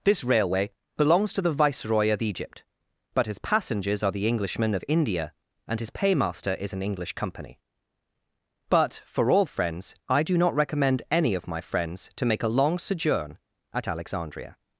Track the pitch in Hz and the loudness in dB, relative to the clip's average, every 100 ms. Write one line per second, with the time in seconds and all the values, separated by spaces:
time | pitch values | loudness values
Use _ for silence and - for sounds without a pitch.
0 | - 208 123 117 95 92 101 _ _ - | 2 2 2 2 4 0 0 _ _ 0
1 | 147 175 208 - 170 143 147 143 110 110 | 4 4 4 0 0 2 2 2 2 2
2 | 107 107 110 95 - - _ _ _ _ | 4 2 0 -2 -8 -12 _ _ _ _
3 | _ 131 110 101 - 214 - 104 98 101 | _ -2 -2 -4 0 0 0 -2 0 0
4 | 101 98 107 117 98 - 110 98 - 160 | 0 0 0 0 -2 0 0 0 0 0
5 | 135 85 78 _ _ _ - 113 113 - | 2 -2 -4 _ _ _ -8 -6 -6 -2
6 | 196 170 95 - 98 92 101 95 98 92 | 0 2 0 -2 -4 -2 -4 -4 -4 -4
7 | 87 - 104 - 67 64 _ _ _ _ | -6 -4 -6 -6 -14 -16 _ _ _ _
8 | _ _ _ _ _ _ _ 170 156 - | _ _ _ _ _ _ _ 2 2 -2
9 | - - 117 180 185 - 87 82 - - | -6 0 4 4 2 -2 -2 -4 -8 -12
10 | - 135 156 175 175 123 147 147 135 131 | -2 0 2 2 2 2 -2 0 2 0
11 | - 170 147 92 - 82 - 92 82 90 | 0 0 2 0 -4 -8 -4 -4 -4 -6
12 | - - 120 110 113 120 143 175 - 185 | -10 -4 -2 0 0 2 2 0 -4 -2
13 | 156 110 73 73 _ _ _ - - 82 | 0 -2 -4 -12 _ _ _ -6 -4 -6
14 | 85 92 80 76 62 - _ | -4 -4 -6 -8 -14 -16 _